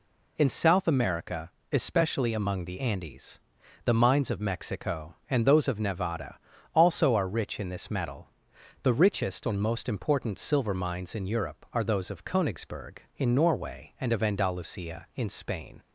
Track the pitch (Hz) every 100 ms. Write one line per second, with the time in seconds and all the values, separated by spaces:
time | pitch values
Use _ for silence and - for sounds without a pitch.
0 | _ _ _ - 139 - 160 185 180 135
1 | 107 85 - 85 80 _ _ 131 - 170
2 | 160 - 120 110 101 95 87 90 131 98
3 | 76 - - - _ _ - - - 113
4 | 120 143 131 92 104 90 - 95 104 80
5 | 78 - _ 127 117 156 139 107 104 92
6 | 87 82 76 - _ - _ 160 170 -
7 | 147 110 92 110 104 - 92 90 - 101
8 | 82 71 - _ _ - - _ 135 117
9 | 190 - 104 - - 101 107 117 - 104
10 | - 143 117 95 - 147 107 92 90 87
11 | 92 107 95 113 82 - - 120 104 101
12 | 90 95 - 185 151 82 - 73 60 -
13 | _ _ 127 123 165 110 73 64 71 _
14 | 123 110 107 101 95 90 85 - 85 82
15 | - - 107 - - 90 58 - _